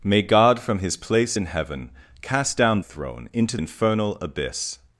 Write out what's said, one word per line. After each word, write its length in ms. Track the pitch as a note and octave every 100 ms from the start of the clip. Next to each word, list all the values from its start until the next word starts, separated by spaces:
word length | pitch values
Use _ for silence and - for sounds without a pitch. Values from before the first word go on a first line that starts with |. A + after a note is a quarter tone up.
May 200 | G2 G2+
God, 360 | F#2+ G#2+ A#2 A#2+
from 200 | - G2
his 180 | F#2 -
place 400 | - A2 A#2
in 120 | G#2+ F2
heaven, 440 | D#2+ D2 C#2 B1+ - - -
cast 360 | - C3+ C#3 -
down 260 | A#2 G#2
throne 520 | - D#2 C2+ A#1+ A#1
into 240 | A#2 A2+ -
infernal 600 | - - A2+ A2 G#2 G2+
abyss!" 560 | F2 D2 C2 - - - _